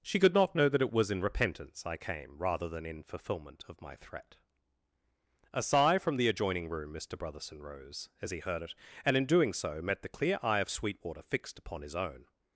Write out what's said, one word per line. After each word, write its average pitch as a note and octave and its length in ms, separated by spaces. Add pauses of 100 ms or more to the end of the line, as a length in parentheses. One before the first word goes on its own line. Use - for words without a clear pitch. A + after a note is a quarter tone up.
She - 160
could F3+ 140
not F#3+ 220
know D3 120
that C#3 140
it B2 100
was A2 200
in F#2+ 100
repentance - 640
I E2+ 120
came D2 400
rather E2+ 300
than E2 180
in D#2+ 180
fulfilment D#2+ 640
of - 140
my C#2+ 140
threat." - 420 (1160)
A C3+ 80
sigh D3 380
from D#3 160
the B2 120
adjoining F#2 420
room. D#2 220
Mister D#2 240
Brotherson D2+ 460
rose, C#2+ 480 (100)
as F2+ 120
he F2 80
heard E2+ 240
it, E2 100 (320)
and C3+ 100
in C3 120
doing C#3+ 260
so D#2 260
met F#2 220
the - 80
clear F3+ 320
eye A2 180
of F#2+ 120
Sweetwater F2 500
fixed - 380
upon - 240
his D2 100
own. D#2+ 320 (300)